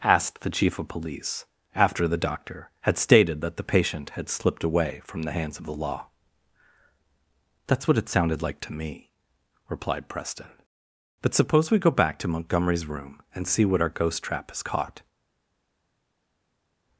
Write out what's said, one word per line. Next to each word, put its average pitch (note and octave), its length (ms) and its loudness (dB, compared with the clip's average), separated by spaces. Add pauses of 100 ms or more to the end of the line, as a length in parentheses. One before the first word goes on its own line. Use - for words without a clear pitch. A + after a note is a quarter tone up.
asked F#2 380 4
the - 80 -2
chief F2+ 300 2
of D#2 80 -6
police, - 580 -8 (300)
after F#2 320 4
the E2 100 0
doctor E2 540 -6 (100)
had - 160 0
stated E2 440 6
that E2 160 -4
the - 60 -8
patient E2+ 480 0
had D#2+ 180 -8
slipped - 340 -2
away D#2 420 0
from - 180 -8
the D#2 80 -4
hands D#2 300 -6
of D#2+ 60 -14
the D#2 80 -8
law. D2+ 340 -6 (1600)
"That's - 180 0
what D3 120 6
it A2 100 0
sounded E2 340 0
like D2 200 -4
to - 120 -10
me," - 380 -8 (560)
replied D2 400 -6
Preston. - 440 -10 (680)
"But - 140 0
suppose D#3 340 4
we G#3+ 100 4
go E3 120 4
back E2 300 0
to - 80 -4
Montgomery's E2+ 580 0
room C#2+ 360 -10 (120)
and F2+ 140 -6
see - 180 2
what F#2 160 2
our E2 80 2
ghost E2 320 -2
trap - 300 -8
has - 100 -12
caught. - 440 -6 (2000)